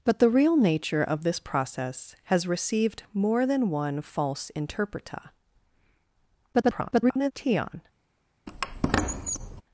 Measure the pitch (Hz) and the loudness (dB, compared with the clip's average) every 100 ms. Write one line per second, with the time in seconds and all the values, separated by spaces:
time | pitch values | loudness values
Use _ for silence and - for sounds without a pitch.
0 | - 226 233 247 302 330 196 156 - 156 | 0 4 6 6 6 6 4 2 0 -2
1 | - 151 165 170 - 139 131 - 127 131 | 0 0 -2 -4 -4 -4 -4 -6 -8 -8
2 | - - - 185 175 175 - 220 220 - | -16 -20 0 0 0 -4 -2 0 0 -2
3 | - 202 208 233 254 277 226 147 147 143 | -8 -2 0 2 2 0 0 0 -2 -4
4 | - - 143 139 - 160 151 - 208 - | -6 -4 -2 -4 -8 -6 -6 -4 -6 -6
5 | - - - _ _ _ _ _ _ _ | -10 -14 -14 _ _ _ _ _ _ _
6 | _ _ _ _ _ 247 - - - 226 | _ _ _ _ _ 2 2 -2 0 2
7 | 240 269 277 - 277 180 - 160 _ _ | 2 2 -2 -2 0 0 -2 -10 _ _
8 | _ _ _ _ - - - - - - | _ _ _ _ -20 -10 -10 -4 0 0
9 | - - - - - - _ | -2 -6 -6 -6 -8 -16 _